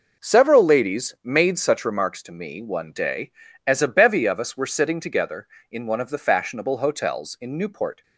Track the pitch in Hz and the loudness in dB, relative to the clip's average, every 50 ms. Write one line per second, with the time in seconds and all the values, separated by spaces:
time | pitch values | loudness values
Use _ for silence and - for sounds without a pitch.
0 | _ _ _ _ - - - 233 269 294 302 254 190 156 151 139 107 95 95 120 | _ _ _ _ -4 4 6 6 8 8 6 6 8 8 4 4 4 0 -4 -6
1 | - - - _ _ 120 135 156 175 185 185 160 - - 113 - - 117 104 101 | -6 -10 -14 _ _ -2 0 2 2 2 0 -2 0 0 0 0 0 -6 -2 -2
2 | 98 92 - - - - 87 85 87 - - 92 117 110 92 82 82 80 71 - | -4 -4 -4 -10 -18 -16 -14 -12 -12 -12 -12 -12 -10 -6 -6 -6 -8 -8 -6 -4
3 | 87 69 65 78 123 _ _ _ - - - _ _ 135 135 - 147 131 - 180 | -4 -4 -4 -6 -10 _ _ _ -20 -20 -20 _ _ -2 0 0 0 0 4 4
4 | 214 240 208 170 117 101 92 90 120 - - - 135 127 - - 147 147 165 165 | 4 6 4 2 0 0 -2 -2 -6 -8 -6 -6 -6 -6 0 -2 -2 -2 -2 -6
5 | - 165 - 98 85 - 78 95 - _ - - _ _ - 113 120 113 110 113 | -8 -4 -2 -2 -2 -2 -6 -14 -14 _ -20 -20 _ _ -12 -10 -4 -4 -4 -4
6 | 127 - 143 139 - - 101 92 92 - - 110 101 135 135 113 127 147 147 - | -4 -8 -8 -4 0 2 2 2 0 -4 -10 -6 -4 -4 -2 -2 -2 -4 -2 -2
7 | - 85 62 64 78 - - _ 123 123 139 160 202 208 202 - 208 147 - _ | -4 -4 -4 -6 -10 -14 -16 _ -12 -10 -8 -6 -8 -8 -6 -6 -6 -6 -6 _
8 | _ _ _ | _ _ _